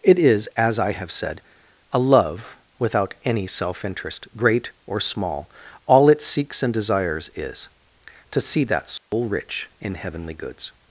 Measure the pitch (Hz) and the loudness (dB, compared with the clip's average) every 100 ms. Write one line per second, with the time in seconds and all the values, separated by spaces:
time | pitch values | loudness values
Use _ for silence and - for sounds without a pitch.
0 | - 180 151 107 110 - 113 113 98 92 | 6 6 6 4 0 0 0 2 -2 -2
1 | 90 - - - _ _ _ _ _ 127 | -8 -6 -6 -8 _ _ _ _ _ 0
2 | 131 135 82 82 - - _ _ 117 110 | 6 6 4 -4 -12 -20 _ _ -2 0
3 | 98 - 131 113 95 - 90 90 101 92 | -2 -4 -4 -2 -2 -4 -4 -6 -8 -8
4 | 78 - - 107 117 117 - _ - 101 | -10 -12 -14 0 2 2 -4 _ -8 -4
5 | - - 92 73 - - - - - 131 | -4 -4 -4 -6 -10 -20 -20 -12 4 6
6 | 147 147 - - 143 - 127 110 107 98 | 8 6 2 -4 -4 -2 -2 -2 0 0
7 | 90 80 - - 69 60 - _ _ _ | 0 -4 -8 -10 -10 -10 -16 _ _ _
8 | - - _ - - 160 120 82 - - | -20 -20 _ -4 0 -2 0 -2 -2 -10
9 | _ 110 120 98 - - - _ 104 87 | _ -4 -2 -4 -4 -10 -10 _ -8 -8
10 | 95 82 82 78 64 - - _ _ | -8 -8 -10 -10 -12 -10 -12 _ _